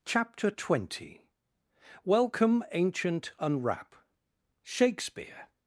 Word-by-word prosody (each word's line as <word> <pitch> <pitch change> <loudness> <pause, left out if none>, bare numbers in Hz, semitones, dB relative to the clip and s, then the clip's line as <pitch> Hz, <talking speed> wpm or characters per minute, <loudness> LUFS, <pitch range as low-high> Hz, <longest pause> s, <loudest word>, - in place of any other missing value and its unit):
CHAPTER 230 -3 0
twenty 205 - -4 0.7
Welcome, 230 +2 +4
ancient 175 -1 -1
Unwrap. 135 - -2 0.7
Shakespeare. 250 -3 -1
205 Hz, 65 wpm, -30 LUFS, 170-230 Hz, 0.7 s, Welcome